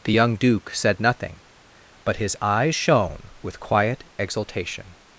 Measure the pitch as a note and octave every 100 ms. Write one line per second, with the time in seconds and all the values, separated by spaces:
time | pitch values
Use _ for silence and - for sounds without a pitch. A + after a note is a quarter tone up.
0 | - A2 A#2+ A2 B2+ G#2+ - - A2 G2
1 | A2+ - F#2 - - - - - - -
2 | - A2 G2+ - G#2+ G#2 D3 D#3+ - C3+
3 | F2+ D2+ - - F2+ - - G#2+ G#2+ B2+
4 | - - G2+ - G#2 G2+ F2+ - G2 F2
5 | _